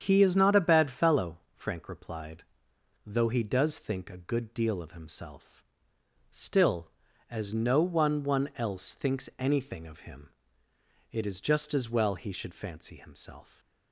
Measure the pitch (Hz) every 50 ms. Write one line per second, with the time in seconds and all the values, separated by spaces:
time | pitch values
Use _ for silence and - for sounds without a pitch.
0 | - - 196 196 196 185 175 196 196 196 196 202 165 180 165 156 156 139 - -
1 | 170 165 156 120 92 85 80 - _ _ _ _ - 107 90 82 - - 87 -
2 | - - 85 80 78 78 80 - - _ _ _ _ _ _ _ _ _ _ _
3 | _ 107 101 117 117 110 117 123 110 104 127 123 143 160 151 - - - 101 92
4 | 90 - 92 90 87 - 117 120 120 107 _ - 117 110 104 90 82 78 - 87
5 | 80 76 - - 87 76 73 69 - - _ - _ _ _ _ _ _ _ _
6 | _ _ _ _ _ _ - - - - - 196 180 127 92 85 85 _ _ _
7 | _ _ _ _ _ _ 120 113 107 101 104 113 113 120 127 147 170 185 170 165
8 | 151 151 151 147 139 139 139 135 139 143 - - 120 107 95 90 - - - -
9 | - 135 135 131 - - _ - 127 135 147 143 127 - - 82 80 80 78 -
10 | - - 71 67 71 - _ _ _ _ _ _ _ _ _ _ _ _ _ _
11 | _ _ - 113 101 104 95 - - - 151 151 - - - 139 123 113 117 117
12 | 110 104 95 87 - 104 95 - - 95 - - - 92 80 76 - - 85 73
13 | - 78 73 - - - 71 71 - - - _ _ _ _ _ _ _